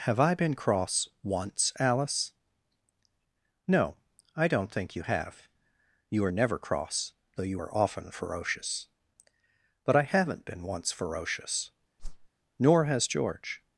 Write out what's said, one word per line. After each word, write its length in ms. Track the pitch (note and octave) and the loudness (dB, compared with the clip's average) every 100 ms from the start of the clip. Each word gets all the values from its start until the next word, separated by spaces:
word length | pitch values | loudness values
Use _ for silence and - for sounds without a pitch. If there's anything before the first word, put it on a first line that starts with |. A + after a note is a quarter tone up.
Have 140 | - A2+ | 2 4
I 140 | D#3 | 4
been 220 | F3 E3+ | 2 0
cross 520 | C3+ - G2 - - - _ | 0 2 2 2 -2 -4 _
once, 520 | G2+ F#2 G2 - - - | -2 -2 -2 -2 -2 2
Alice?" 540 | C3+ B2 C#3+ - - _ _ _ _ _ _ _ _ _ _ _ _ _ - | 2 2 0 -4 -4 _ _ _ _ _ _ _ _ _ _ _ _ _ 2
"No; 300 | F#3 E2 - _ _ _ | 4 2 -2 _ _ _
I 120 | - E3 | -2 2
don't 240 | C#3 G2 | 2 0
think 240 | - F2+ | -4 -4
you 80 | - | -6
have. 440 | E2+ F#2+ E2 - - _ _ _ _ _ _ | -2 -2 -2 -12 -20 _ _ _ _ _ _
You 160 | G#2+ | 0
are 60 | G2 | 2
never 280 | F2+ A#2+ F2+ | 2 0 0
cross, 580 | - D2+ D2+ - - _ _ | -2 -4 -2 -6 -8 _ _
though 160 | - F#2+ | -8 -6
you 100 | F#2+ | -6
are 160 | E2 | -4
often 360 | G#2+ G2+ - E2+ | 2 2 0 -12
ferocious." 760 | - F2 F2 E2+ - - - - _ _ _ _ _ _ _ _ _ - | -8 -6 -4 -4 -6 -6 -10 -12 _ _ _ _ _ _ _ _ _ 2
"But 100 | C#3+ | 4
I 60 | |
haven't 420 | C#3+ F#3+ F3 G2 | 4 2 2 -4
been 200 | - F2+ | -8 -8
once 280 | F2 F2+ - | -6 -4 -6
ferocious, 800 | - F2 D#2+ E2+ - - - - _ _ _ - - - _ _ - | -4 -4 -4 -4 -8 -6 -6 -6 _ _ _ -10 -10 -18 _ _ 4
nor 280 | C3 E3+ | 6 6
has 200 | D3+ C3 | 4 0
George." 560 | - D3 A#2 D#2+ - - _ | 0 -2 -2 -4 -12 -14 _